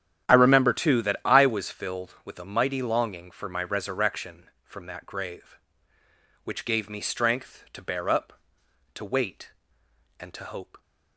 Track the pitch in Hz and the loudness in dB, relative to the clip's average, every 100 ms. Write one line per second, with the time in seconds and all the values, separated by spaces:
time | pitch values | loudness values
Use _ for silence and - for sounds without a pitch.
0 | _ _ - 127 127 135 127 110 160 123 | _ _ 6 8 8 8 4 2 2 2
1 | 101 98 - 135 139 107 - - 95 92 | 0 -2 4 6 6 2 -6 -8 -6 -6
2 | 92 - - - 90 104 131 135 123 113 | -8 -14 -16 -12 -4 0 0 -2 0 0
3 | 117 90 90 - 98 90 90 101 101 95 | 0 -6 -16 -12 -8 -6 -4 -4 -4 -2
4 | 104 - 92 82 85 _ _ 98 87 87 | -2 -2 -12 -16 -20 _ _ -14 -12 -14
5 | - 98 92 85 - - _ _ _ _ | -10 -8 -8 -10 -18 -20 _ _ _ _
6 | _ _ _ _ - - - 113 101 104 | _ _ _ _ -10 -8 -4 -4 -4 -8
7 | - - 117 123 - - - - 92 90 | -8 -2 0 0 -6 -20 -20 -14 -8 -6
8 | 90 131 - - _ _ _ _ _ - | 0 -2 -2 -20 _ _ _ _ _ -14
9 | 98 131 107 _ - _ _ _ _ _ | -2 -2 -2 _ -20 _ _ _ _ _
10 | _ _ 92 - 98 98 92 - _ _ | _ _ -16 -12 -10 -10 -12 -20 _ _
11 | _ | _